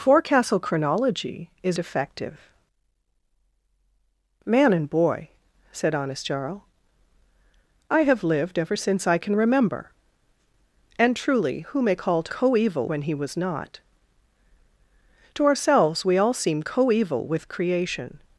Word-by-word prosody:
Forecastle 265 - +4
chronology 175 - -2
is 180 -1 -2
defective." 170 -6 -6 1.9
Man 245 0 +5
and 155 -5 -2
boy," 165 -1 0 0.4
said 160 -3 -2
honest 140 -1 -5
Jarl," 150 +8 -6 1.2
I 310 - +5
have 270 -8 +3
lived 165 +1 -1
ever 170 +5 -1
since 195 -3 -1
I 170 - +5
can 205 +5 -2
remember." 230 0 +1 1.1
And 235 +2 +4
truly, 240 - -1
who 280 - -2
may 205 -8 +2
call 175 -3 -1
to - - -9
coeval 230 -7 +1
when 150 -3 -4
he 155 +1 -3
was 145 +1 -7
not? 180 +1 -5 1.6
To 295 - 0
ourselves, 265 - +4
we 185 0 +3
all 215 +5 +3
seem 160 -10 -2
coeval 230 -3 +1
with 160 0 -4
creation. 180 -4 -4
185 Hz, 120 wpm, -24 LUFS, 160-235 Hz, 1.9 s, Man